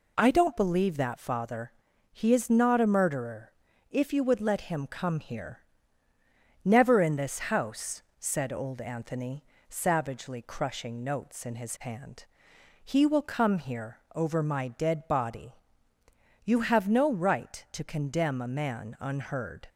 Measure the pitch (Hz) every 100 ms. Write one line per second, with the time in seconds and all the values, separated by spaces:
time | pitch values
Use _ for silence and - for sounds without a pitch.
0 | _ - 226 339 339 - 190 175 190 147
1 | 127 120 - 120 117 113 117 _ _ _
2 | _ - 220 247 - 233 240 240 220 196
3 | 185 139 117 110 110 _ _ _ _ 269
4 | 285 285 254 240 214 202 - 160 139 -
5 | 180 156 - 113 78 - _ _ _ _
6 | _ _ _ _ _ _ 185 226 247 233
7 | 165 143 139 - - 214 113 - - -
8 | _ _ - - 135 - 135 127 117 120
9 | 117 127 127 139 _ _ _ - 185 165
10 | 139 127 - 123 - - 139 - 120 117
11 | 127 139 - - 123 117 117 - 127 120
12 | 120 120 - _ _ - - _ - 269
13 | 294 294 285 - 220 190 131 117 110 -
14 | _ - 165 160 151 139 131 117 160 160
15 | - 139 117 - - - _ _ _ _
16 | _ _ _ _ - 233 226 226 196 233
17 | 302 202 190 139 - - - - 151 151
18 | 143 156 160 131 123 135 147 117 107 -
19 | 135 139 - 139 107 - -